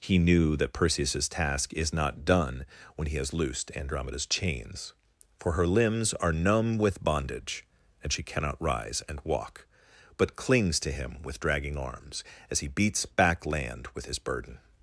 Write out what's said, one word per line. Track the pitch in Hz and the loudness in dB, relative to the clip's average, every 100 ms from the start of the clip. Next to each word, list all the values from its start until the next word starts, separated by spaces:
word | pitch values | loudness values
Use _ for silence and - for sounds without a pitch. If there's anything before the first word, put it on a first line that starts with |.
He | - 92 | 4 4
knew | 85 87 80 76 | 6 6 6 2
that | 69 | -2
Perseus's | - 85 - 71 71 71 | 2 0 2 -2 -2 -4
task | - 76 69 - | -2 -2 -2 -4
is | 78 80 | -2 -2
not | 82 73 - | 0 -2 -2
done | 76 90 69 64 69 - - | 2 2 2 -6 -12 -16 -16
when | - 78 | -6 -4
he | 73 | -2
has | 67 | -2
loosed | 80 71 60 - | -2 -2 -2 -8
Andromeda's | - 71 69 64 64 | -8 -6 -6 -6 -6
chains, | - - 92 64 - - - _ _ _ _ _ | -4 -2 -2 -4 -8 -12 -14 _ _ _ _ _
for | 90 | -2
her | 80 87 | 2 4
limbs | 104 113 113 113 | 4 4 2 0
are | - 87 | 0 0
numb | 80 90 110 113 113 | 4 4 4 2 4
with | 104 - | 2 2
bondage, | 82 76 69 62 - - _ _ _ _ | 0 0 -2 -8 -8 -10 _ _ _ _
and | - | -4
she | - | -4
cannot | - - 76 - | -4 -4 -2 -2
rise | 80 60 55 - - | 0 0 -2 -8 -6
and | 71 | -8
walk, | 78 67 - - - _ _ - - - | -2 -2 -2 -16 -20 _ _ -20 -20 0
but | 98 | 0
clings | - - 127 95 76 | 0 4 4 4 2
to | 73 | -2
him | 67 60 64 | -4 -6 -8
with | - - | -10 -4
dragging | 82 73 71 73 | -2 -2 -2 -6
arms | 64 - - - - - - | -6 -10 -12 -14 -14 -20 -4
as | - | -4
he | 71 | -2
beats | - 104 - | 2 2 2
back | - - 87 85 | -2 4 4 4
land | 76 76 62 60 - | -2 -2 -4 -8 -12
with | - | -12
his | - 62 | -8 -6
burden. | - 64 58 62 _ _ | -4 -6 -6 -18 _ _